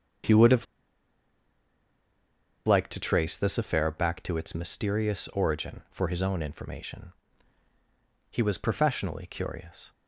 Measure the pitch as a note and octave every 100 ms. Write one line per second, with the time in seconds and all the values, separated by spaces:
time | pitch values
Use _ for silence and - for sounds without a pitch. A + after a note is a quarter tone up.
0 | _ _ - G#2+ A#2 A#2+ - _ _ _
1 | _ _ _ _ _ _ _ _ _ _
2 | _ _ _ _ _ _ - G2 - -
3 | - F#2 D#2+ - G2+ - - D#2+ D#2 D#2
4 | E2+ E2 - E2 - E2 F2 - G2+ G#2
5 | G#2+ G2 - G2 F2 D2+ - - - -
6 | F2+ F2 F#2+ F#2 D2+ - - C#2+ - -
7 | E2+ - _ _ _ _ _ _ _ _
8 | _ _ _ - G#2 G2 - - D3+ -
9 | F2+ E2+ E2+ - F2+ - E2 - - _